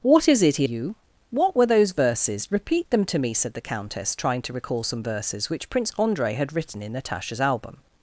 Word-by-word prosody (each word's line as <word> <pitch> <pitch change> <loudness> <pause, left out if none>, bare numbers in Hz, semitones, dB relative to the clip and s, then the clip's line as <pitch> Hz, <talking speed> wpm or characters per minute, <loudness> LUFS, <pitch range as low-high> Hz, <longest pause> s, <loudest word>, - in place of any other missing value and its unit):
What 310 +6 +7
is 280 -8 +7
it 150 -5 +5
he 140 - +2
you? 135 - -2 0.4
What 350 +8 +2
were 245 - +7
those 210 -5 +5
verses? 120 - 0
Repeat 330 - -1
them 210 -5 +3
to 165 - -1
me," 120 -4 -1
said 110 +1 0
the 115 - -9
countess, 100 -2 -4
trying 125 -2 -2
to 120 - -7
recall 125 -2 -5
some 115 0 -3
verses 105 -2 -3
which 165 - -6
Prince 245 -4 0
Andrei 215 -1 +1
had 145 +3 -3
written 155 -11 -5
in 105 +2 -9
Natasha's 130 -1 -6
album. 135 -4 -1
135 Hz, 215 wpm, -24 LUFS, -, 0.4 s, What